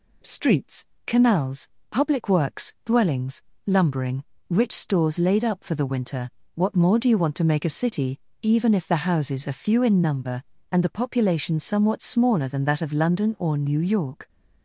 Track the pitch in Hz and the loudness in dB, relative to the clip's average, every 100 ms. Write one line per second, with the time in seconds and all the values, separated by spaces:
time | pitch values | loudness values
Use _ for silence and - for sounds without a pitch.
0 | _ _ - - 294 156 - - - _ | _ _ -8 -2 2 2 0 -14 -14 _
1 | - 240 247 185 131 135 - - _ 214 | -2 2 4 2 0 -6 -12 -18 _ -2
2 | 302 277 - 185 143 - - _ - 233 | 0 -2 2 0 0 -4 -8 _ -2 2
3 | 196 131 131 - - - - 190 165 131 | 2 0 -4 -8 -14 -10 0 2 2 0
4 | 127 131 - - _ 175 240 - - 185 | -4 -6 -10 -20 _ -2 0 -4 0 2
5 | 160 156 175 208 233 202 - 151 135 131 | 2 2 0 0 -2 -6 -6 -4 -2 -4
6 | 127 131 123 - - - 190 185 175 226 | -4 -6 -8 -12 -16 -4 -2 2 2 2
7 | 247 214 165 - 160 151 160 - 247 - | 2 2 0 0 0 0 -2 -2 -4 -2
8 | 131 139 - _ 220 226 233 202 - 160 | -4 -6 -14 _ 0 2 2 0 0 -2
9 | 165 165 143 135 139 135 - 233 247 190 | 0 0 0 -4 -4 -4 0 2 2 2
10 | 165 139 127 123 - - _ 180 165 - | 2 -2 -4 -8 -10 -20 _ 0 0 -2
11 | 247 247 208 165 - 156 - 208 208 - | -4 0 0 0 -2 -2 0 0 0 0
12 | - 240 247 202 135 139 139 151 151 147 | -2 2 2 2 0 -2 -2 -2 -2 0
13 | 160 175 214 220 170 147 143 147 180 214 | 0 2 0 -2 -2 -2 0 0 0 0
14 | 135 - - _ _ _ | -2 -8 -20 _ _ _